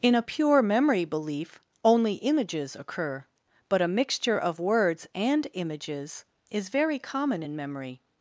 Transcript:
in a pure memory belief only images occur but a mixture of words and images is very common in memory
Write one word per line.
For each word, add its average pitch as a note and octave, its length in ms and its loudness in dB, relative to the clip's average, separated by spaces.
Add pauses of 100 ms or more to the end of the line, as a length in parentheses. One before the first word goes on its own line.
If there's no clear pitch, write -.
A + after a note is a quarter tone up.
in A#3+ 120 6
a A#3 80 2
pure C#4+ 420 4
memory A3 400 2
belief D#3 560 -6 (240)
only A3+ 300 4
images F#3 640 -2
occur C#3 480 -6 (420)
but F#3+ 140 2
a F3 120 0
mixture A#3 460 0
of E3 180 -2
words F3+ 560 0
and C#4 320 0 (100)
images D3+ 680 -6 (260)
is G3+ 200 -6
very D4 300 0
common C4+ 440 -2
in D3+ 160 -6
memory C#3 460 -8 (180)